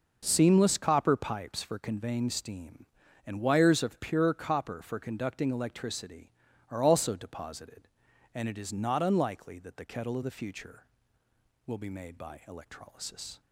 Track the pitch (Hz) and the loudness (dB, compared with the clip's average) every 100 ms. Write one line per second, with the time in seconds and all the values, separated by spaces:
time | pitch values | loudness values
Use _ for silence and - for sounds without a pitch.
0 | _ _ - - 160 190 196 - - 147 | _ _ -2 6 8 8 6 4 2 4
1 | - 139 - 104 92 - - 107 - 107 | 4 2 0 -6 -6 -10 -8 -8 -4 -4
2 | 117 120 120 - - 95 82 - - _ | -2 -2 -2 -4 -8 -10 -12 -18 -20 _
3 | _ _ - 101 123 151 165 156 123 - | _ _ -10 -4 2 6 6 6 0 -6
4 | - 160 165 156 - 151 - 82 - 110 | -4 0 2 0 -2 -2 -2 -12 -8 -8
5 | - 107 127 - 139 123 120 - 120 - | -6 -4 -4 -2 -2 -2 -6 -6 -8 -8
6 | 90 82 78 _ _ _ _ 113 139 165 | -10 -16 -20 _ _ _ _ 2 6 6
7 | - 95 - - 80 80 80 - _ _ | 4 -4 -8 -10 -10 -12 -16 -20 _ _
8 | _ _ _ 123 113 104 101 101 113 135 | _ _ _ -6 -4 -4 -6 -2 0 2
9 | 175 196 123 95 - 90 92 - 87 123 | 4 4 2 -2 -14 -14 -14 -16 -10 -6
10 | 117 123 127 - 107 - 90 - _ _ | -4 -4 -6 -6 -10 -10 -16 -20 _ _
11 | _ _ _ _ _ _ - 110 101 95 | _ _ _ _ _ _ -10 -8 -8 -10
12 | 87 87 80 76 - 85 - - - - | -12 -14 -14 -14 -14 -16 -16 -18 -18 -14
13 | - - - - _ | -14 -12 -14 -16 _